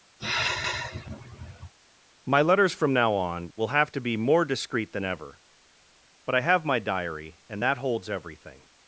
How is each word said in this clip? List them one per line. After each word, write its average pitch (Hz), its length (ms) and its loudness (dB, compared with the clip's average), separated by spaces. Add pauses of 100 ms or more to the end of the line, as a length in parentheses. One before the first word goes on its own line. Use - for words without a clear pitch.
(2250)
My 139 160 4
letters 185 320 4
from 143 200 2
now 117 220 4
on 87 400 -2
will 110 140 -2
have 147 240 2
to 139 80 -4
be 120 140 -2
more 143 300 4
discreet 123 480 -4
than 98 100 -4
ever, 78 380 -6 (840)
but 127 80 0
I 127 60 4
have 165 260 2
my 131 120 2
diary, 87 720 -4
and 107 160 -4
that 131 140 0
holds 120 320 -4
everything. 80 600 -10 (160)